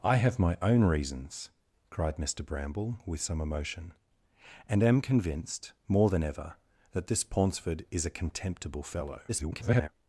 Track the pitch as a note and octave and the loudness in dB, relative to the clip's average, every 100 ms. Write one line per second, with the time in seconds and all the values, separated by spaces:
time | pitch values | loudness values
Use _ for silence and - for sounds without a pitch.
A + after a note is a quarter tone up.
0 | F#2+ B2+ B2 - F2 F2 G2 A#2+ G2 D#2 | 4 4 4 4 2 4 4 6 6 4
1 | C#2 C2+ C2+ - - _ _ _ _ - | 0 -6 -10 -14 -16 _ _ _ _ -2
2 | D#2+ D2+ D2+ - D2 D2 C#2+ D2+ A2 A2+ | -2 -2 -6 -6 -6 -6 -6 -4 -6 -6
3 | - D#2+ - D#2+ D#2 D2+ D2 - E2+ - | -6 -6 -4 -4 -2 -4 -4 -10 -14 -18
4 | _ _ _ _ - - - G#2 A2+ B2+ | _ _ _ _ -20 -20 -2 2 4 4
5 | C3+ C3 F2 D2+ - - - _ - G2 | 4 2 2 -4 -8 -12 -14 _ 0 4
6 | G#2+ F2+ D#2 D2 D#2 - _ _ _ F#2 | 6 4 0 -4 -12 -16 _ _ _ -8
7 | - A2 - - F#2+ - - D#2+ - E2+ | -2 -4 -2 0 0 0 -6 -6 -4 -4
8 | D#2 - E2 - F#2+ E2+ D2+ C2 - E2 | -4 -4 -6 -4 -6 -6 -8 -8 -6 -6
9 | C#2+ C2 - A#2 D#2 - - A#2+ D#2+ _ | -6 -10 -6 -4 -4 -4 2 2 2 _